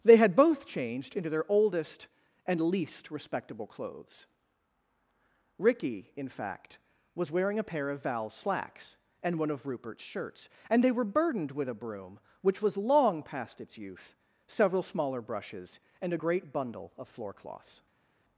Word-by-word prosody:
They 230 +1 +13
had 225 -4 +7
both 280 0 +7
changed 130 - -6
into 175 -6 -3
their 155 +4 -1
oldest 205 -6 +2 0.4
and 180 -2 +1
least 165 -1 -1
respectable 150 0 -7
clothes. - - -12 1.3
Ricky, 230 - +1
in 140 -1 -7
fact, - - -9 0.3
was 175 -3 -3
wearing 195 +5 +1
a - - 0
pair 145 -7 -4
of 140 0 -5
Val's 110 -4 -3
slacks 110 -1 -5 0.2
and 175 -1 -1
one 155 -1 0
of 140 -2 -7
Rupert's 125 -5 -8
shirts, - - -9 0.2
and 230 +2 +6
they 255 - +6
were 250 0 +1
burdened 220 - +1
with 140 -1 -3
a - - -3
broom 105 -4 -11 0.2
which 195 +2 +2
was 205 -2 +1
long 215 - +5
past 130 -7 -9
its - - -14
youth, 95 -4 -15 0.3
several 190 -3 +3
smaller 140 - -3
brushes, 95 -4 -9 0.2
and 180 -2 -3
a - - +1
great 170 -1 -1
bundle 130 -7 -6
of - - -12
floor - - -10
cloths. - - -16
165 Hz, 160 wpm, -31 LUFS, 135-210 Hz, 1.3 s, They